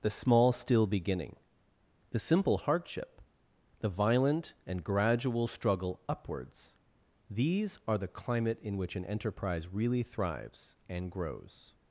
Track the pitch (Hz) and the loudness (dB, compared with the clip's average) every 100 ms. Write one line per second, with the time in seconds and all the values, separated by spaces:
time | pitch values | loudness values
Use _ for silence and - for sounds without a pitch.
0 | 107 - - 117 123 127 - 117 107 101 | -2 0 4 6 6 4 2 4 4 2
1 | 90 92 73 - _ _ _ _ _ _ | 0 -2 -4 -12 _ _ _ _ _ _
2 | _ 117 - 175 190 101 - 170 - - | _ -4 2 4 4 2 2 -2 -4 -10
3 | - - - _ _ _ _ _ 107 87 | -10 -14 -20 _ _ _ _ _ -4 0
4 | 104 123 135 156 - - - 90 82 98 | 2 4 4 0 -4 -16 -6 -6 0 2
5 | 107 120 123 117 117 - 113 95 92 92 | 4 2 0 0 -2 0 0 2 0 -6
6 | - 156 - 71 65 - - _ _ _ | -6 -8 -6 -10 -10 -16 -20 _ _ _
7 | _ _ _ 104 147 190 208 - - 107 | _ _ _ 0 2 2 -2 -6 -2 -2
8 | 98 - - 120 113 117 107 101 90 95 | -2 -8 -4 0 0 -2 -4 -4 -2 -4
9 | 92 104 110 - 98 85 82 98 117 123 | -4 -4 -4 -4 -2 -2 -4 -2 0 0
10 | 120 - 90 67 55 - - - - 90 | -2 -2 -2 -2 -8 -12 -14 -18 -8 -6
11 | 90 92 80 55 - - - _ _ | -6 -4 -6 -6 -14 -20 -20 _ _